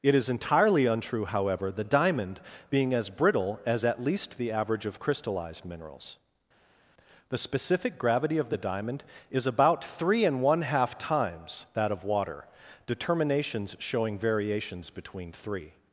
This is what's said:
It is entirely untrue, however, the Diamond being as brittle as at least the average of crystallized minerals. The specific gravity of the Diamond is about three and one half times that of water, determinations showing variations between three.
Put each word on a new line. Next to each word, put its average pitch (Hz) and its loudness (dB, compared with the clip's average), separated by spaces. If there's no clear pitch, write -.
It 139 6
is 123 4
entirely 151 4
untrue, 113 0
however, 98 0
the 98 -4
Diamond 123 2
being 135 2
as 113 0
brittle 113 2
as 117 2
at 117 2
least 156 -2
the 117 -2
average 110 0
of 98 -6
crystallized 92 -4
minerals. 82 -14
The 127 -2
specific - -2
gravity 127 2
of 131 -2
the - -2
Diamond 104 -4
is 127 -2
about 139 4
three 208 0
and 135 2
one 156 4
half 131 0
times 87 -4
that 107 0
of 95 -6
water, 98 -2
determinations 143 -2
showing 110 -2
variations 104 -2
between 87 -12
three. 87 -10